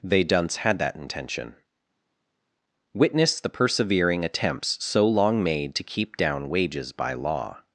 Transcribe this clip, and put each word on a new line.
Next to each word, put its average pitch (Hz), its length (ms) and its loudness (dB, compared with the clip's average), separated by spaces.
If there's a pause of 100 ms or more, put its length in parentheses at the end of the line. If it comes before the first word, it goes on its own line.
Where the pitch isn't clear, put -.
They 95 200 4
dunce 85 340 2
had 107 220 0
that 76 180 -2
intention; 67 600 -10 (1400)
witness 156 480 2
the 104 80 -6
persevering 92 760 2
attempts - 640 -2
so 107 240 4
long 107 340 4
made 73 360 -2
to - 80 -4
keep - 320 -6
down 71 320 0
wages 69 440 -2
by - 220 -4
law. 78 440 -4 (160)